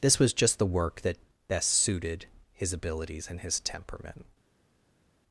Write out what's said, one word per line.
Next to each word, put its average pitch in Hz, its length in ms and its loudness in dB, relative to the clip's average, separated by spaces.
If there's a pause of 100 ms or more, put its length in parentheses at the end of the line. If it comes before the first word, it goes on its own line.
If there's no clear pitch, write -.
This 135 160 6
was 127 160 4
just - 240 4
the 107 80 4
work 90 380 0
that 90 160 0 (300)
best 90 220 0
suited 85 560 0 (280)
his 90 180 -4
abilities 80 580 -6
and 87 120 -8
his - 180 -4
temperament. - 720 -10 (1000)